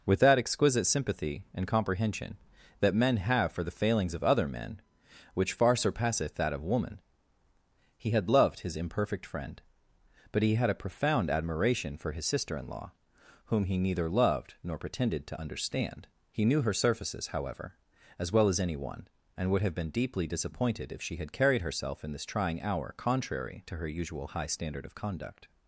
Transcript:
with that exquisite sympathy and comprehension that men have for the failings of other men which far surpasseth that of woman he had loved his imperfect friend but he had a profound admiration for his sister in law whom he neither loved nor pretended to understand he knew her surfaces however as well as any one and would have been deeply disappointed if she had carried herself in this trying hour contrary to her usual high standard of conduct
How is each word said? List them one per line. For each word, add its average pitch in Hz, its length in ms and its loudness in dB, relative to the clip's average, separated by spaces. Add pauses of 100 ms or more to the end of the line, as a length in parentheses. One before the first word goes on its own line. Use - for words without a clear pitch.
with 95 200 6
that 135 180 8
exquisite 123 460 2
sympathy 95 680 -2
and 92 140 -2
comprehension 107 680 0 (420)
that 98 160 4
men 123 220 4
have 101 340 2
for 87 140 -4
the 78 60 -2
failings 104 440 0
of - 80 -4
other 117 240 4
men 60 340 -8 (540)
which 95 200 0
far 123 200 6
surpasseth 113 600 -2
that 78 180 0
of 71 100 -4
woman 98 380 -2 (960)
he 110 140 -2
had 104 180 2
loved 120 320 6
his 80 160 -6
imperfect 87 500 -4
friend 78 340 -8 (720)
but 104 120 2
he 110 120 4
had 117 160 4
a 95 40 0
profound 120 540 0
admiration 80 680 0
for 78 160 -4
his 76 120 -6
sister - 320 -2
in 65 120 -8
law - 240 -10 (540)
whom 107 180 2
he 92 120 0
neither 90 320 2
loved 90 540 0
nor 82 160 -6
pretended 90 480 -4
to - 140 -10
understand - 640 -6 (240)
he 107 140 0
knew 143 160 4
her 113 140 0
surfaces - 540 -2
however 71 460 -6 (460)
as 87 100 -2
well 107 160 6
as 92 140 2
any 87 160 0
one 64 320 -10 (280)
and 92 140 0
would 95 120 4
have 90 120 0
been 80 160 -4
deeply 101 380 -2
disappointed 85 640 -4
if - 100 -10
she 85 140 -6
had 78 160 -6
carried 131 300 2
herself 73 420 -6
in 76 80 -6
this 71 120 -8
trying 85 380 -2
hour 87 340 -2
contrary 85 680 -4
to 87 100 -8
her 80 120 -4
usual 78 400 -6
high 78 180 -6
standard 73 380 -6
of - 100 -14
conduct - 540 -8 (180)